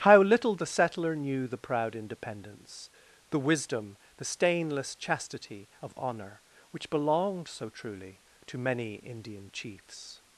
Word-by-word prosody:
How 205 0 +13
little 230 +2 +5
the 170 - -3
settler 170 0 +2
knew 135 -3 -2
the 125 0 -8
proud 115 -4 -2
independence, 105 -2 -12 0.4
the 155 - +1
wisdom, 135 -9 0 0.2
the - - -10
stainless 165 -6 +1
chastity 105 0 -5
of - - -11
honor, 105 -5 -7 0.3
which - - -9
belonged 160 +3 +1
so 110 - -9
truly 100 -4 -13 0.3
to 140 - -10
many 120 -4 -2
Indian 110 -4 -14
chiefs! 105 -6 -12
125 Hz, 135 wpm, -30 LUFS, 105-160 Hz, 0.4 s, How